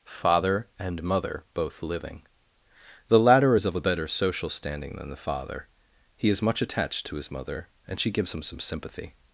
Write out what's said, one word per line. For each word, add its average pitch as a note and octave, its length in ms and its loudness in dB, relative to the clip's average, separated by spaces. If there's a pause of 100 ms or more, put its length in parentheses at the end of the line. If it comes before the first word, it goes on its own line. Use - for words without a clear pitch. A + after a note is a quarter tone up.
Father F#2 600 2 (120)
and F2+ 240 -4
mother F2 400 -2 (100)
both D#2+ 300 -4
living; E2 400 -8 (840)
the A2+ 120 8
latter B2+ 360 8
is G#2 120 4
of F2+ 100 -2
a F2 60 0
better E2 260 0
social F2+ 420 -2
standing D2 460 -6
than C#2 140 -10
the C#2+ 60 -10
father. C2+ 520 -8 (480)
He G#2+ 140 0
is G2 120 0
much A2 200 0
attached - 460 -4
to D2 80 -8
his D2 160 -8
mother, C#2 360 -8 (200)
and F#2 120 -6
she G#2+ 120 0
gives G2+ 220 -2
him D#2+ 80 -6
some - 180 -10
sympathy. - 560 -8 (180)